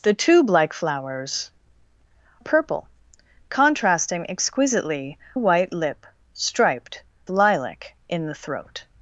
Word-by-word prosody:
The 210 0 +4
tube 335 +3 +6
like 160 -4 +4
flowers 135 -3 -5 0.9
purple, 310 0 0 0.6
contrasting 195 - +2
exquisitely 185 - -1 0.2
white 185 -7 +2
lip, 155 -5 -5 0.3
striped - - 0 0.3
lilac 200 0 +1
in 165 -2 -4
the 150 - -9
throat. - - -10
180 Hz, 95 wpm, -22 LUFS, 155-230 Hz, 0.9 s, tube